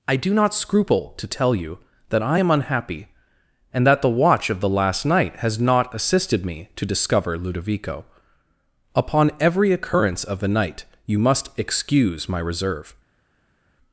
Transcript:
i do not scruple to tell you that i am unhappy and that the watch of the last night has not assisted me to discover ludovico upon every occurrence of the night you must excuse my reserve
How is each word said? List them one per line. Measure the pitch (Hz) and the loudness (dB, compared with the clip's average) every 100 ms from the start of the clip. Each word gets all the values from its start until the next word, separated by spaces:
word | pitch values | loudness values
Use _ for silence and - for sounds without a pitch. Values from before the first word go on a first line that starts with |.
| - | -2
i | |
do | 135 190 | -2 2
not | 214 208 | 2 2
scruple | - - 208 202 98 73 - | 0 0 0 4 2 0 -12
to | - | -10
tell | - 127 | 0 2
you | 107 80 85 _ _ _ | 2 -2 -10 _ _ _
that | 110 | -2
i | 113 170 | 2 2
am | 180 | 4
unhappy | 151 - 127 - 78 - _ _ _ _ _ _ | 2 0 -4 -4 -10 -12 _ _ _ _ _ _
and | 127 127 | 2 4
that | 139 | 6
the | 135 | 4
watch | 117 160 127 - | 4 4 2 0
of | 98 | -2
the | 98 | 0
last | 98 95 92 | 2 2 0
night | 143 180 98 - | 0 0 0 -2
has | 117 107 | -4 0
not | 123 127 120 | 2 2 0
assisted | 110 - 185 - 107 | -6 0 0 0 -2
me | 90 78 87 - | -2 -8 -14 -8
to | 101 | -4
discover | 98 - 110 90 85 | -4 0 0 0 -4
ludovico | 90 87 95 104 - 71 - _ _ _ _ _ _ _ _ | -4 -6 -4 -4 -6 -10 -12 _ _ _ _ _ _ _ _
upon | 127 - 151 151 - | -4 0 2 2 2
every | 165 180 202 | 0 2 2
occurrence | 180 - 107 104 90 | 0 0 0 0 -2
of | - 98 | -6 -4
the | 98 | 0
night | 107 90 - - _ | 0 -2 -6 -20 _
you | - 104 | -2 2
must | 120 139 - - | 2 2 -2 -6
excuse | 104 - - 143 110 82 - | -4 -4 0 2 2 -2 -6
my | 90 | -4
reserve | 85 85 95 76 - - _ _ _ _ _ _ _ _ _ | -4 -4 -4 -6 -12 -20 _ _ _ _ _ _ _ _ _